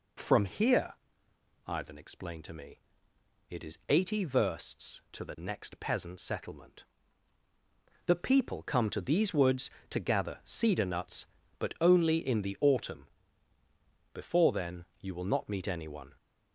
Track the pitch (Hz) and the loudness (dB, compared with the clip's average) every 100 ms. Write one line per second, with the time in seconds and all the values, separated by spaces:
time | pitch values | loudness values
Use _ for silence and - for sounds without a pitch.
0 | _ - - 120 101 - 233 208 - - | _ -16 2 4 4 0 2 2 0 -14
1 | _ _ _ _ _ _ - 82 76 76 | _ _ _ _ _ _ -6 -6 -6 -12
2 | - - 90 82 78 80 71 69 _ _ | -14 -10 -8 -8 -10 -12 -12 -18 _ _
3 | _ _ _ _ _ 85 80 - - 151 | _ _ _ _ _ -10 -10 -14 0 0
4 | 185 208 165 123 101 82 - - - - | 2 -4 0 0 0 -2 -8 -4 -4 -4
5 | _ - 80 80 90 104 - - - 113 | _ -12 -10 -8 -8 -8 -10 -10 -4 -4
6 | 87 90 - 98 - 76 - - - _ | -4 -6 -4 -4 -6 -12 -16 -20 -20 _
7 | _ _ _ _ _ _ _ _ _ _ | _ _ _ _ _ _ _ _ _ _
8 | - 170 - 269 - 82 - 127 107 101 | 2 2 6 4 4 -6 0 2 2 0
9 | 90 175 214 151 131 131 - - - - | 0 2 2 4 4 4 -4 -8 -6 -4
10 | 87 107 85 73 - - 233 143 92 90 | 0 0 0 -8 -6 0 2 2 2 -2
11 | - - - _ _ _ 104 - 170 180 | -4 -8 -10 _ _ _ -6 2 4 6
12 | 165 160 - 113 101 98 143 131 - 73 | 4 0 0 0 0 2 2 2 -2 -8
13 | 69 _ _ _ _ _ _ _ _ _ | -14 _ _ _ _ _ _ _ _ _
14 | _ - - 175 160 98 87 87 - _ | _ -14 0 4 6 4 -4 -8 -14 _
15 | 95 87 92 139 - 101 98 85 78 73 | -8 -4 -2 -2 -2 -4 -2 -4 -6 -10
16 | 71 - _ _ _ | -14 -20 _ _ _